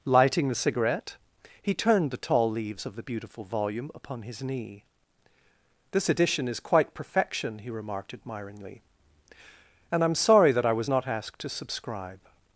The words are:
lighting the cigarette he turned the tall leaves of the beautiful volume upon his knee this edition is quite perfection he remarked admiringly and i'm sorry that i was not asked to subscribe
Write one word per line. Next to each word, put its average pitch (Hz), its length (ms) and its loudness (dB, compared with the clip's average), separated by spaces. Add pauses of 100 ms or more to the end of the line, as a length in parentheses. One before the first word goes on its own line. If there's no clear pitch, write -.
lighting 135 440 4
the 135 60 -2
cigarette 123 600 -2 (440)
he 202 140 0
turned 196 340 4
the 127 80 -4
tall 117 320 2
leaves 107 380 -6
of 101 80 -10
the 113 80 -8
beautiful 113 400 -8
volume 107 500 -4
upon 120 300 -12
his 110 180 -12
knee 117 420 -8 (1080)
this - 180 0
edition 160 380 0
is 120 120 -6
quite - 360 2
perfection - 640 -4
he 107 100 -12
remarked 107 420 -8
admiringly 104 720 -12 (1080)
and 170 100 2
i'm 165 140 2
sorry 190 380 8
that 117 120 2
i 117 60 4
was 113 180 0
not 131 200 0
asked 110 340 -6
to - 80 -6
subscribe 95 680 -10 (360)